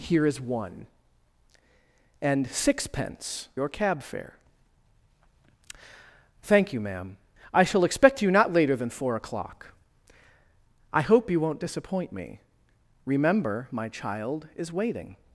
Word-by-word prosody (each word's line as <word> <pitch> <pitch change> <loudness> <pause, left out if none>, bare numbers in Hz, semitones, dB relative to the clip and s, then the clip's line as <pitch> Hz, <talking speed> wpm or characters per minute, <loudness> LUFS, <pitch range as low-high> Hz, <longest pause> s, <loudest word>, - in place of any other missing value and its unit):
Here 165 -3 +2
is 140 -2 0
one 120 -7 -7 1.3
and 135 -2 0
sixpence 285 - -3
your - - -3
cab - - -2
fare." - - -12 2.1
"Thank 205 -4 +4
you, 120 - -4
ma'am." 95 -1 -9 0.4
"I 185 - +8
shall 185 -1 +3
expect 270 +8 +6
you 190 -3 +3
not 205 -2 +6
later 155 -5 +4
than 125 -2 -5
four 125 0 -3
o'clock. 110 - -10 1.2
I 155 - +3
hope 225 +1 +5
you 170 - +3
won't 155 -2 -2
disappoint 180 +1 -6
me; 90 -3 -13 0.6
remember 140 - +1
my 115 -3 -5
child 125 +9 -7
is 170 -1 -8
waiting." 215 +5 -5
150 Hz, 120 wpm, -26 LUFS, 120-185 Hz, 2.1 s, I